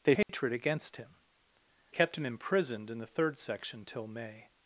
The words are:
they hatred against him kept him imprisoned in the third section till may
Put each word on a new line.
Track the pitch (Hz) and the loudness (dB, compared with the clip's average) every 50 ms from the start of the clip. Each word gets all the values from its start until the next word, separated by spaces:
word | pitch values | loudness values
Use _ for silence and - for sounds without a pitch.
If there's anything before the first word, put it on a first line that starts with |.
| _ | _
they | 151 | 6
hatred | 135 202 208 - - - 143 123 120 | 6 6 4 0 0 -2 -2 0 -2
against | 117 - 147 156 156 - - - | 0 0 0 0 0 -2 -4 -6
him | - 113 - - _ _ _ _ _ _ _ _ _ _ _ _ _ _ _ | -8 -14 -16 -18 _ _ _ _ _ _ _ _ _ _ _ _ _ _ _
kept | - - 170 170 - | 2 4 4 4 4
him | 160 147 | -4 -4
imprisoned | 127 117 113 - - 190 196 175 131 120 107 107 107 | -4 -4 -6 -2 2 4 4 4 2 -4 -6 -6 -8
in | 113 117 | -8 -8
the | 113 | -8
third | - - - 160 160 147 - | -4 0 2 2 2 0 -2
section | - - 110 101 - - - 110 104 | -4 -4 -4 -4 -6 -10 -10 -10 -12
till | - - 127 110 110 | -8 -8 -8 -8 -8
may | 110 117 113 110 107 110 110 - _ _ _ | -8 -10 -10 -10 -12 -16 -20 -20 _ _ _